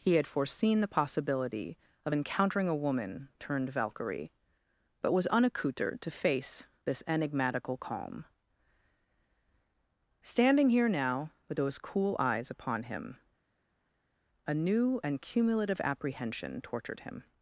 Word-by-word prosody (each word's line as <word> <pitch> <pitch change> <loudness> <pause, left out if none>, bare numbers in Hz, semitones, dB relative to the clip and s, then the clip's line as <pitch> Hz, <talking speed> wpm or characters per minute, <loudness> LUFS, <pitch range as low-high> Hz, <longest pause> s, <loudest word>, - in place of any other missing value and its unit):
He 180 -3 +5
had 155 -3 +5
foreseen 180 +12 +2
the 205 - +3
possibility 140 - -1 0.3
of 150 -1 +1
encountering 195 +6 +2
a 160 - +2
woman 135 -4 -2
turned 135 -2 -2
Valkyrie, 115 -5 -4 0.7
but - - +2
was 180 0 +3
unaccoutred 225 - +2
to - - -7
face - - -1 0.2
this - - -2
enigmatical 135 -5 0
calm. 260 - -8 2.0
Standing 270 +3 +6
here 240 0 +6
now 140 - 0 0.2
with 155 - -6
those 140 -2 -1
cool 200 0 0
eyes 120 0 +1
upon 115 -3 -4
him, 120 -3 -9 1.3
a 150 - 0
new 230 +10 +2
and 145 -1 -1
cumulative 220 - +1
apprehension 135 -4 -4
tortured - - -7
him. - - -12
150 Hz, 120 wpm, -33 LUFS, 130-200 Hz, 2.0 s, Standing